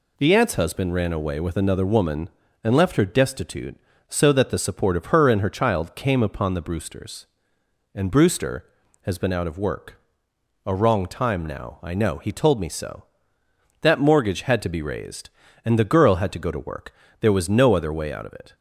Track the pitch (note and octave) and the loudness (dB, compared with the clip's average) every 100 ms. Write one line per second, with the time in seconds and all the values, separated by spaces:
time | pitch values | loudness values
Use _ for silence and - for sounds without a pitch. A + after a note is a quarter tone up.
0 | _ _ C#3+ G#3 A#3 - E2 - F#2 F2+ | _ _ 4 4 2 0 -2 -2 -2 0
1 | F2 E2 D2+ C#2+ F2 F#2+ G2 F#2+ F#2+ G#2+ | -2 -2 -4 -4 -4 0 0 0 2 2
2 | E2+ D2 E2+ _ _ _ A2+ C3 F3+ - | 0 -4 -8 _ _ _ 0 2 2 0
3 | G2 C3 C3 - E2+ - B1+ - _ _ | 0 2 0 -2 -10 -10 -12 -14 _ _
4 | _ - D3 C3+ B2 F#2+ - - G2+ F2 | _ 2 4 4 0 -2 -4 -2 -2 -2
5 | - E3 C#3+ G#2 G2 - C3 F2 E2+ - | 0 2 4 2 -2 -2 -2 -2 -4 -6
6 | C#3 C3 G#2+ - G2 F#2 D#2+ E2 - - | -2 0 0 -2 -4 -2 -6 -8 -8 -16
7 | - - - _ _ _ _ _ _ G2+ | -16 -18 -20 _ _ _ _ _ _ -6
8 | F#2+ C3+ E3+ - C2+ B1 _ _ _ _ | 0 4 4 2 -6 -8 _ _ _ _
9 | - F2+ F#2+ F2+ E2+ E2 G2+ - - - | -8 -4 -2 -2 -4 -4 -4 -4 -10 -20
10 | _ _ _ _ _ _ G#2 F#2+ A2+ A2 | _ _ _ _ _ _ -6 2 2 2
11 | F2 - B2 F#2 D#2+ C2+ A#1+ - E2 F#2 | -2 -4 -2 -2 -6 -10 -12 -14 -8 -2
12 | G#2+ D2 G#2+ - D#3+ B2 D#2+ - - - | 0 -2 -8 0 0 0 -4 -8 -12 -14
13 | _ _ _ _ _ _ _ _ D3+ D3 | _ _ _ _ _ _ _ _ 0 4
14 | C#3+ D#3 G#2+ F2 - A#2+ F#2+ E2+ D2 A#1 | 4 4 2 -4 -2 -2 0 -6 -6 -8
15 | G1+ - - _ _ _ A2+ A2+ G#2 E3 | -10 -16 -20 _ _ _ 0 2 4 6
16 | C3+ F2 G2 E2+ E2+ C2+ C2+ - - _ | 6 4 0 -4 -6 -6 -10 -12 -16 _
17 | _ _ A2+ G2 E2+ G#2+ C3 F#2 D#2 D#2 | _ _ 2 2 2 4 6 4 0 -4
18 | D#2 G#1+ G#1+ - - _ | -6 -8 -12 -16 -20 _